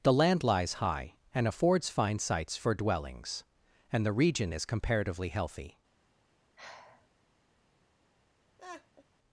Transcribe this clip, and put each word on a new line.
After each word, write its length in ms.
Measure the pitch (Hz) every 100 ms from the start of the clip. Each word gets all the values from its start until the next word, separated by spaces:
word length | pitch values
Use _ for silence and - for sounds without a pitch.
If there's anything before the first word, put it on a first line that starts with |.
The 100 | 135
land 300 | 131 165 180
lies 380 | 120 95 87 -
high, 320 | 92 76 64 _ _
and 140 | 131 113
affords 400 | - 170 185 -
fine 300 | - 107 107
sites 400 | - 90 - -
for 160 | 120
dwellings; 720 | 110 104 87 71 62 - - - _ _ _ _
and 100 | 117
the 80 | 107
region 400 | 104 170 143 92
is 140 | 82
comparatively 640 | - 110 - 110 95 90 90
healthy. 500 | 110 80 - 76 _ _ _ _ _ _ _ _ - - - - - _ _ _ _ _ _ _ _ _ _ _ _ _ _ _ _ 370 339 _ - _ _ _